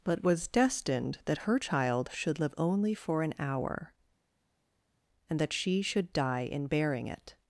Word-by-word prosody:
But 170 -2 0
was 175 -2 +3
destined 245 - +2
that - - 0
her 230 +5 +2
child 125 - +1
should 160 +1 -2
live 150 -2 -1
only 200 +6 +2
for 160 -5 -1
an 155 - -2
hour, 135 -3 -4 1.4
and 160 - 0
that 155 - +1
she 190 +1 +1
should 195 -2 -1
die 130 -4 0
in 140 +3 -4
bearing 150 -4 0
it. - - -11
160 Hz, 160 wpm, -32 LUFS, 140-185 Hz, 1.4 s, was